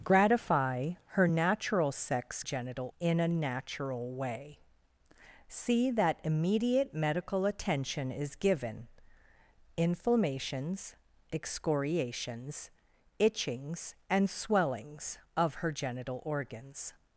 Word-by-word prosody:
Gratify 180 - +5 0.2
her 190 -2 +5
natural 170 -1 +3
sex 125 -2 -3
genital 125 -1 -5
in 170 -1 +2
a 165 - +3
natural 130 -5 -2
way. 135 +3 -6 0.9
See 245 +1 +2
that 210 -10 +3
immediate 220 - +2
medical 175 +5 0
attention 140 -8 -1
is 140 +1 -5
given 120 - 0 0.9
inflammations, 170 - 0 0.4
excoriations, 145 -4 -2 0.5
itchings 165 - 0 0.2
and 195 0 +4
swellings 150 - 0 0.2
of 165 -4 +3
her 165 - -1
genital 130 -3 -5
organs. 135 -3 -6
150 Hz, 85 wpm, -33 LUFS, 130-185 Hz, 0.9 s, Gratify